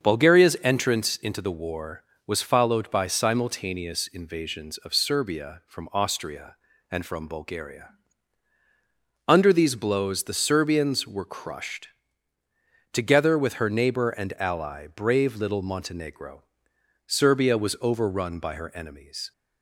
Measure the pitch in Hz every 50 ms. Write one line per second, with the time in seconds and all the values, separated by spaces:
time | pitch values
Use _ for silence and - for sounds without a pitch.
0 | - 104 107 117 143 165 175 180 180 170 139 - - 127 131 120 - 131 117 113
1 | 104 - - - - 107 98 - 92 98 87 80 82 82 80 80 78 78 82 -
2 | _ _ _ _ _ - 107 - - - - 123 123 117 117 113 104 - - 101
3 | 95 90 - - - 110 113 120 120 120 - - - 95 92 90 87 85 85 -
4 | - - - 90 85 80 85 82 80 78 - 80 78 78 76 - _ - - -
5 | - - 143 143 131 98 82 76 71 73 85 82 _ _ - - 85 - - 101
6 | 101 101 - - - 80 73 71 71 - - _ _ _ _ _ _ _ 92 87
7 | 85 - 90 80 80 76 80 78 78 - 87 82 78 71 69 67 - - _ _
8 | _ _ _ _ _ _ _ _ _ _ _ _ _ _ _ _ _ _ _ _
9 | _ _ _ _ _ - 156 180 196 202 185 170 165 143 123 107 113 104 101 98
10 | 98 98 95 - - - 95 - - - 147 151 156 151 151 151 143 143 131 -
11 | - 120 101 98 90 _ - - - 82 73 69 - - - - - - _ _
12 | _ _ _ _ _ _ _ _ _ _ _ _ _ _ _ _ _ _ - -
13 | 113 104 143 147 147 160 160 151 139 120 - - 117 107 104 113 123 127 123 127
14 | 120 117 - - 98 95 - - 95 92 87 82 78 73 71 73 73 73 _ -
15 | 104 113 123 135 139 135 113 104 104 101 104 101 92 95 95 92 90 - 95 85
16 | 82 76 - - 76 69 69 69 _ _ _ _ _ _ _ _ _ _ _ _
17 | _ - - - 143 139 139 131 131 127 120 110 104 101 - - - 120 120 113
18 | 113 101 92 98 90 87 85 85 - 80 76 78 82 82 - 87 80 76 73 71
19 | 69 73 - - - - _ _ _ _ _ _